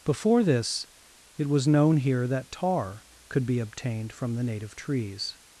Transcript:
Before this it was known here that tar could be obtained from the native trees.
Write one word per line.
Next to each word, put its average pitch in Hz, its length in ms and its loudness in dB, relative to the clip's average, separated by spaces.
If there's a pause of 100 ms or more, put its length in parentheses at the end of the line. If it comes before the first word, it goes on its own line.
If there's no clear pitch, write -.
Before 226 400 4
this 127 440 0 (500)
it 147 100 -2
was 143 200 2
known 151 300 6
here 127 300 0
that 131 240 -4
tar 123 540 -4 (240)
could 131 160 0
be 123 140 0
obtained 110 520 -6
from 117 240 -6
the 120 80 -2
native 107 320 -6
trees. 107 640 -6 (220)